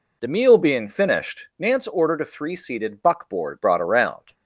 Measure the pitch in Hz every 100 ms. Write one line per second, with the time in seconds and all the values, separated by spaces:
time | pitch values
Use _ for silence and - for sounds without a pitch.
0 | _ _ 120 180 254 220 147 127 107 -
1 | 196 90 - - - _ 196 262 - 185
2 | 160 160 156 - 151 180 - 120 107 104
3 | 170 170 - 92 76 67 101 87 85 117
4 | 101 - _ _